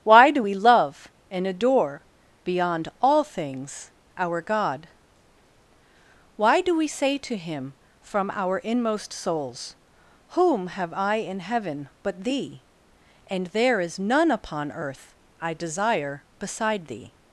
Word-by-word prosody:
Why 235 +6 +12
do 290 -4 +1
we 200 -5 -1
love 220 -8 +5 0.2
and 185 -1 -4
adore, 190 - +1 0.4
beyond 175 -3 -1
all 290 +4 +6
things, 140 - -9 0.3
our 170 -2 -2
God? 215 +4 -2 1.5
Why 230 +10 +5
do 360 -2 +1
we 315 -1 +2
say 280 -2 0
to 240 -3 -6
him, 145 -7 -9 0.3
from 205 -1 -2
our 190 -2 -2
inmost 220 +1 -2
souls, 145 -9 -5 0.5
"Whom 325 - +2
have 175 -2 -6
I 200 +2 0
in 195 -3 -6
heaven 165 - -4
but 195 -1 -6
thee, 260 +4 -4 0.6
and 185 -2 -4
there 230 +3 +2
is 170 0 -5
none 280 - +3
upon 150 -9 -4
earth 135 -2 -10 0.3
I 165 0 -3
desire 160 -3 -2
beside 210 -3 -3
thee"? 125 - -14
195 Hz, 130 wpm, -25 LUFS, 165-235 Hz, 1.5 s, Why